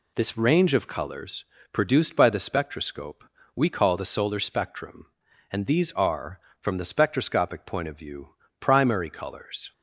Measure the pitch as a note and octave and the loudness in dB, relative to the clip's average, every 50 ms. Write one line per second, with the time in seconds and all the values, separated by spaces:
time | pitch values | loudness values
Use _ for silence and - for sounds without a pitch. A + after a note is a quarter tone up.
0 | _ _ _ - A2+ - - A2+ A2+ A#2 D3+ F3 F#3+ E3+ C#3+ A2+ - - - - | _ _ _ -2 -2 -2 0 2 4 6 6 6 4 4 4 0 0 -2 -6 -6
1 | D2+ C#2 C#2 C#2 D#2+ F#2+ - - - _ _ _ - _ - - G#2 F#2 B2+ D3 | -6 -6 -8 -12 -12 -10 -12 -14 -14 _ _ _ -20 _ -2 -2 0 4 4 2
2 | D#3+ - - - C3+ A#2 G2+ G2 - - - C3+ C#3 _ - - - - - - | 2 2 4 6 4 6 6 2 -2 -2 -2 -4 -4 _ -8 -6 -6 -6 -6 -8
3 | D2 D2 - _ - _ _ _ _ _ _ - C#3+ F3 - - G#2+ F#2+ F2+ F2+ | -12 -12 -12 _ -20 _ _ _ _ _ _ -2 -2 -2 2 2 2 2 2 0
4 | F#2 - - A#2 G#2 G#2 G2+ G2+ - - - G#2 G2+ - - - - D#2+ D#2+ - | -2 -2 0 0 -2 -2 -2 -2 -4 -2 -2 -4 -4 -4 -8 -12 -12 -12 -16 -20
5 | - _ _ _ _ _ _ _ _ _ - G2+ G2+ G2+ D3+ F3 F3 - - - | -20 _ _ _ _ _ _ _ _ _ -4 -4 0 0 0 0 0 -2 0 0
6 | G2 F2 D#2+ C#2+ C2+ D2+ F#2 _ _ _ _ _ - G#2+ F#2 F2+ F2 - - - | 0 0 0 -4 -8 -12 -14 _ _ _ _ _ -4 -4 -2 -2 -4 -2 2 2
7 | D3+ - - C3+ - - - G2+ F2+ - F2 E2 _ - - F#2 E2 D#2+ D2+ - | 2 2 2 -4 -4 0 0 0 0 0 -4 -12 _ -6 -6 -6 -4 -6 -8 -10
8 | D#2 D2 C#2+ C#2+ C#2+ - _ _ _ _ _ _ - - C3+ C#3 C3+ B2 A2 F#2+ | -14 -12 -12 -12 -14 -16 _ _ _ _ _ _ 2 4 4 6 4 4 2 0
9 | F2 D#2+ - - - C2+ - - - - - - - - _ _ | -2 -6 -8 -12 -12 -12 -12 -14 -16 -14 -12 -12 -12 -14 _ _